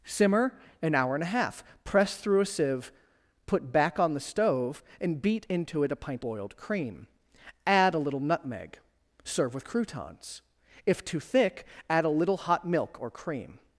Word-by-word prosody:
Simmer 215 +5 +3 0.3
an 160 -2 +2
hour 130 0 +3
and 155 - -1
a - - -3
half. 245 +5 -1 0.2
Press 195 -1 +3
through 200 0 +3
a - - +3
sieve, 145 -10 -1 0.5
put 130 - -1
back 155 +7 +3
on 170 -3 +4
the 140 - -3
stove, 140 - 0 0.2
and 165 -6 -2
beat 215 +1 0
into 170 -4 -1
it 145 - 0
a - - -1
pint 135 -4 -8
boiled 110 -5 -7
cream. 180 - -5 0.6
Add 190 -2 +7
a - - +2
little 145 -2 -2
nutmeg. 145 -6 -3 0.5
Serve 125 - -1
with 135 - -8
croutons. 235 -2 -6 0.4
If 190 - +2
too 160 -3 -4
thick, 255 - +2 0.2
add 165 0 +4
a 160 - +3
little 175 +6 +2
hot 175 0 0
milk 170 -2 -1
or - - -7
cream. - - -9
165 Hz, 175 wpm, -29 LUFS, 140-195 Hz, 0.6 s, Add